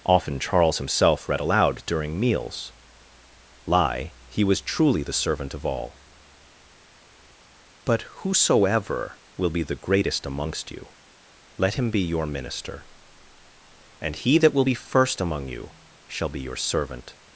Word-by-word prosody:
Often 85 -7 +3
Charles 80 0 +3
himself 65 - +2
read - - +1
aloud - - +2
during 80 0 -3
meals; 120 0 -2 0.9
lie - - +1
he 105 - 0
was 100 -1 +2
truly 145 - +2
the - - -8
servant 70 -3 -1
of - - -10
all." - - -5 1.9
But 115 -1 +2 0.2
whosoever 115 - +3 0.2
will 90 -2 +1
be 85 0 -2
the - - -5
greatest 95 +1 0
amongst 75 +3 -6
you, - - -14 0.7
let 95 +1 +1
him 120 -4 -1
be 105 - +1
your 85 -3 -1
minister. 70 -4 -8 1.1
And 75 -1 -4
he 135 - +4
that 155 -3 +6
will 135 -1 +3
be 130 -1 +2
first 130 -1 +1
among 75 -7 -3
you - - -11 0.3
shall - - -4
be 70 - -8
your 65 -1 -8
servant." 60 -1 -3
90 Hz, 140 wpm, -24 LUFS, 75-115 Hz, 1.9 s, that